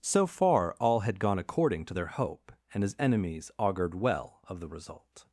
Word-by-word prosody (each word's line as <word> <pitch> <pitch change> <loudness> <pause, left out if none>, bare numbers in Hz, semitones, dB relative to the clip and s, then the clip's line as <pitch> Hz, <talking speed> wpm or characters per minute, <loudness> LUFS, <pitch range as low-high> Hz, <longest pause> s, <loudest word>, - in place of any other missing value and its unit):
So 200 -2 +4
far 175 - +3
all 115 -1 +4
had 105 -2 -3
gone 100 -2 +2
according 90 - 0
to - - -11
their 90 -2 -4
hope, 80 - -6 0.2
and 100 0 -1
his 100 - -3
enemies 95 - 0
augured 90 -4 0
well 90 - -2
of 90 -2 -11
the 85 - -10
result. 80 0 -17
100 Hz, 190 wpm, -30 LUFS, 85-115 Hz, 0.2 s, So